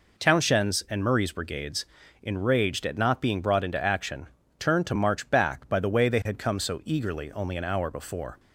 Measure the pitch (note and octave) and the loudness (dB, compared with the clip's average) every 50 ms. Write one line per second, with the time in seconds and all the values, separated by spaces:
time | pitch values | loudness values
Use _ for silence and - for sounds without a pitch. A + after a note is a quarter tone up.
0 | _ _ _ _ - D#3 D#3+ E3+ - - C#3 G#2+ G2+ G2+ F#2 - - - G#2+ G2+ | _ _ _ _ 4 6 6 6 4 4 4 4 4 2 -2 -4 -4 -4 -4 -2
1 | G2 A#2 B2+ A#2 G2+ F2 - F2+ E2+ E2 D#2+ C#2+ C#2+ D2 C#2 - - _ - - | 0 2 2 2 0 0 -4 -8 -8 -8 -6 -8 -6 -6 -8 -8 -10 _ -20 -20
2 | - - _ _ - A2 G2+ F#2 F#2+ A#2+ C3 B2 G#2+ F#2+ E2+ - - D#2+ D2+ F#2+ | -20 -20 _ _ -6 -6 -4 -2 2 2 2 4 2 0 -2 -4 -6 -4 -2 0
3 | A2 A#2+ C3 - - B2 G#2+ F#2 F2+ G#2 G2 G2 F#2+ F#2 F2 D2 C#2+ G2 G2+ F#2 | 2 2 2 0 0 -2 -2 0 2 2 2 2 2 0 -4 -2 0 0 0 -2
4 | - - - C2+ E2+ - - _ _ _ _ _ - - D#3+ F3 F3 - G#2+ G#2 | -4 -8 -10 -10 -12 -16 -20 _ _ _ _ _ 0 2 2 2 2 0 0 2
5 | G#2 G#2 G#2 - - _ - B2+ G2 D2+ C2 - - - G2+ F#2+ F#2 G2+ G2+ A#2 | 2 2 0 0 -2 _ 4 4 4 2 -2 -8 -4 -2 -2 0 0 2 2 4
6 | A#2+ B2 A#2+ A2+ G2+ A2 G2+ - - A#2+ G2+ G2 - - F2+ D#2 - - D#3 D#3 | 2 4 2 0 0 -2 -6 -2 -2 -2 -2 -2 -4 -4 -6 -8 -4 -4 -4 -2
7 | A#2 G2 E2 D2+ D2+ D2 - G#2 G2 F2+ F#2 E2+ E2+ F2 G2 F#2+ F2 D#2+ - C#2+ | -2 -4 -4 -6 -8 -8 -8 -6 -4 -4 -4 -4 -4 -2 -2 -2 -2 -2 -6 -8
8 | - - - F2 D2+ A#1+ A#1 - _ _ | -10 -8 -8 -8 -8 -8 -10 -14 _ _